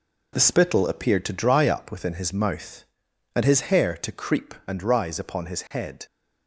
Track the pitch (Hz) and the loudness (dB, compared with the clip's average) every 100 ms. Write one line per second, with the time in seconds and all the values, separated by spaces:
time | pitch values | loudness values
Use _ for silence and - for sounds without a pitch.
0 | _ _ _ 131 - - 175 104 90 - | _ _ _ 0 2 4 4 4 2 0
1 | 123 98 - 92 117 143 139 69 - 101 | 0 0 0 -2 2 4 4 0 -6 -8
2 | 90 85 87 98 104 76 - - _ _ | -6 -4 -4 -2 -2 -2 -10 -18 _ _
3 | _ _ _ 123 127 139 - 190 101 85 | _ _ _ 0 2 2 4 2 2 -2
4 | - - - 151 - - - 95 101 120 | -8 -8 -2 -2 -2 -16 -8 -4 2 2
5 | 85 82 - 95 85 90 - 135 87 65 | 0 -6 -6 -6 -6 -8 -8 -8 -8 -12
6 | - _ _ _ | -20 _ _ _